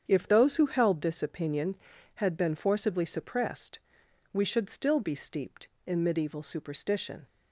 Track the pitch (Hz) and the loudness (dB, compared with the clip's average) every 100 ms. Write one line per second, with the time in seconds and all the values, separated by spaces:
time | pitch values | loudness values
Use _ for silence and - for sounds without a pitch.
0 | - 190 - 214 277 - 294 - 226 160 | 4 2 6 6 6 4 2 4 2 2
1 | 165 - 151 - 160 147 165 196 - - | -2 -2 -6 -2 -2 0 -2 -6 -16 -20
2 | _ - 196 165 170 156 202 202 214 180 | _ -2 -2 0 -2 0 0 2 0 -2
3 | 165 160 - 240 226 - - - _ _ | -2 -4 -4 -2 -2 -4 -10 -14 _ _
4 | _ _ _ 196 202 233 196 - 269 302 | _ _ _ -2 0 0 -4 -2 2 2
5 | 190 143 - 156 127 - - _ - 170 | 0 -6 -6 -8 -8 -12 -20 _ -4 0
6 | 170 165 151 151 - 160 - 143 - 202 | 2 0 -2 -6 -8 -8 -6 -6 -2 -2
7 | - - - _ _ | -4 -12 -16 _ _